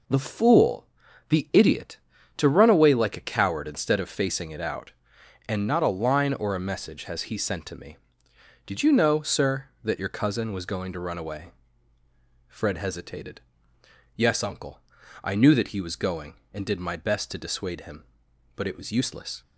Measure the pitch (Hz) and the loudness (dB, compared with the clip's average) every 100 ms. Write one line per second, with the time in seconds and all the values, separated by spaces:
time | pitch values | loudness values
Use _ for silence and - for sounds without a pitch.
0 | _ 135 - - 233 208 73 53 _ _ | _ -2 -2 2 8 8 6 0 _ _
1 | _ - _ 156 - - 190 - - - | _ -20 _ 0 6 6 6 2 -4 -20
2 | _ _ _ - 143 156 226 185 151 127 | _ _ _ 0 2 6 6 8 6 6
3 | 110 - - - 98 80 73 73 - 101 | 0 -2 -6 0 2 0 -6 -10 -2 0
4 | 90 - 95 - 80 78 82 71 - _ | -2 -4 -4 -4 -8 -8 -6 -8 -12 _
5 | _ _ - _ - 107 104 156 143 95 | _ _ -20 _ -4 -2 0 2 0 0
6 | 120 139 143 139 104 95 92 95 - 73 | 0 2 0 -2 -2 -2 -4 -6 -10 -14
7 | - 85 - 104 - 90 - 82 - - | -10 -8 -6 -6 -4 -6 -8 -14 -14 -20
8 | _ _ _ _ - _ - - 294 262 | _ _ _ _ -20 _ -10 0 4 4
9 | 156 151 147 - 135 135 - _ 107 113 | 4 2 0 0 0 0 -10 _ -4 -4
10 | 95 - 107 107 113 95 87 95 92 87 | -6 -4 -4 -2 -4 -6 -6 -6 -6 -6
11 | 87 85 80 76 80 _ _ _ _ _ | -6 -6 -8 -10 -14 _ _ _ _ _
12 | _ _ _ _ _ - 107 85 95 87 | _ _ _ _ _ -4 -4 -2 -6 -6
13 | - - - - _ _ _ _ _ _ | -10 -12 -12 -16 _ _ _ _ _ _
14 | _ - 117 113 104 85 69 - _ _ | _ 0 0 0 -6 -8 -16 -16 _ _
15 | - - - 104 131 139 101 101 85 - | -20 -10 -4 4 6 6 0 -4 -6 -4
16 | 98 82 76 - _ 104 98 92 90 - | -4 -4 -10 -18 _ -10 -4 -4 -4 -6
17 | 107 104 - - - - 92 87 - 76 | -2 -4 -4 -10 -8 -8 -6 -8 -12 -16
18 | _ _ _ _ _ - 98 - - 113 | _ _ _ _ _ -6 -6 -6 -2 -2
19 | - - - - _ | -2 -6 -12 -14 _